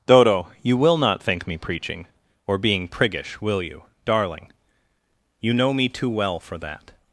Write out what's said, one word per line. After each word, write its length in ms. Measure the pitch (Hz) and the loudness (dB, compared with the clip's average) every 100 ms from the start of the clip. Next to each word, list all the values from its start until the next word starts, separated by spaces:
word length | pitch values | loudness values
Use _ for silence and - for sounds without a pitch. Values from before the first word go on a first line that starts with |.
"Dodo, 420 | - 127 117 95 87 - | 8 8 8 2 -4 -6
you 160 | 120 123 | -2 2
will 200 | 156 165 | 2 2
not 240 | 123 95 | 0 0
think 240 | - 90 - | -2 -4 -6
me 100 | 80 | -8
preaching 500 | - 85 - 82 - _ _ _ - | -6 -8 -8 -12 -14 _ _ _ -4
or 100 | 98 | -2
being 320 | 107 98 90 | 0 0 -4
priggish, 520 | - 120 82 - - | -2 -2 -2 -10 -8
will 200 | 104 98 | -4 -4
you, 220 | 85 73 - _ | -6 -12 -20 _
darling? 460 | - 110 95 78 - _ _ _ _ _ _ _ _ _ | -2 0 0 -6 -16 _ _ _ _ _ _ _ _ _
You 120 | 113 | -2
know 200 | 120 131 | 2 0
me 160 | 135 127 | 0 -2
too 200 | - 127 | -2 -4
well 300 | 107 101 85 | -2 -2 -4
for 180 | - 85 | -10 -12
that. 340 | 80 76 - - _ | -10 -12 -18 -20 _